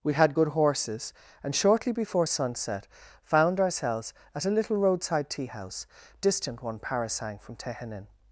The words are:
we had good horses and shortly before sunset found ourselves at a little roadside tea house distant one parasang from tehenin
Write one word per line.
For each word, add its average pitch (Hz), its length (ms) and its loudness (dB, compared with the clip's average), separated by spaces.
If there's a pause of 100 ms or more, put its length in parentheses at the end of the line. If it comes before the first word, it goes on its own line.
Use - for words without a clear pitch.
we 151 100 2
had 147 220 6
good 156 160 2
horses 143 640 0 (300)
and 143 120 -4
shortly 226 360 4
before 202 360 0
sunset 120 640 -4 (360)
found 170 360 4
ourselves 127 540 -2 (220)
at 160 100 -4
a 196 60 2
little 214 260 2
roadside 180 520 2
tea 131 180 -6
house 98 380 -10 (360)
distant 139 400 0
one 113 180 -6
parasang 113 600 -4
from 120 160 -16
tehenin 107 520 -10 (240)